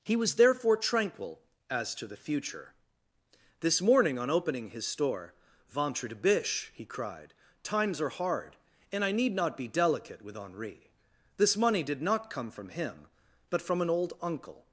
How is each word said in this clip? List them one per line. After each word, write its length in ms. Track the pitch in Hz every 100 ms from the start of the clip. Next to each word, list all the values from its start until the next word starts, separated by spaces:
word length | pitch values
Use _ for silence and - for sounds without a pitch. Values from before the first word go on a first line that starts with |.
He 120 | -
was 200 | 226 226
therefore 420 | - 247 254 226 220
tranquil 640 | - 233 202 - 92 80 _ _ _
as 260 | 127 113
to 120 | - 107
the 100 | 101
future. 560 | - 147 - 78 71 _ _ _ _ _ _ _ _ _
This 220 | 165 -
morning 360 | 190 269 185 123
on 120 | 127
opening 420 | 170 170 135 110
his 160 | 117 -
store, 460 | - 143 98 87 _ _ _ _
"Ventre 400 | 139 147 123 113
de 60 |
biche!" 560 | 107 180 196 - - -
he 120 | -
cried, 480 | 110 - 113 82 76 _ _ _
"times 380 | - 214 214 156
are 80 | 143
hard, 480 | - 180 135 78 - _ _ _
and 140 | 202
I 60 | 196
need 240 | 208 254
not 200 | 190 170
be 120 | - 120
delicate 580 | 165 175 135 - 92
with 140 | 104 104
Henri. 520 | 98 92 110 - _ _ _ _ _ -
This 200 | 202 202
money 260 | 233 208
did 180 | 139 135
not 300 | 165 214 -
come 200 | 147 113
from 180 | 107 98
him, 380 | 165 143 80 76 _ _ _ _
but 120 | 170
from 200 | - 180
an 80 | 170
old 240 | 170 175 -
uncle. 440 | 175 156 - 101 _